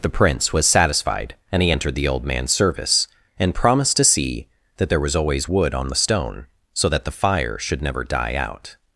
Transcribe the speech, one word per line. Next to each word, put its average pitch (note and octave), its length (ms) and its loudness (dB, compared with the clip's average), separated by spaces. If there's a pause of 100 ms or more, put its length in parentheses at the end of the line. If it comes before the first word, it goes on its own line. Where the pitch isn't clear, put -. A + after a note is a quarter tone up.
The - 80 -2
prince D#2 420 2
was D#2 160 2
satisfied, - 680 2 (160)
and F#2 100 2
he F2 100 4
entered C#2+ 260 0
the C#2+ 120 0
old C2 180 -2
man's C2 260 -4
service, - 560 0 (320)
and F2+ 140 2
promised C3 440 2
to C3+ 80 4
see B1+ 420 0 (300)
that F2+ 120 0
there E2 100 2
was D2 160 0
always D2 340 0
wood E2+ 280 2
on C2 140 -4
the C2 60 -6
stone, A#1+ 520 -2 (280)
so - 140 0
that D2+ 160 0
the - 60 -4
fire D2 480 -2
should - 240 -4
never C2 220 -4
die A#1+ 300 -4
out. B1+ 420 -8 (180)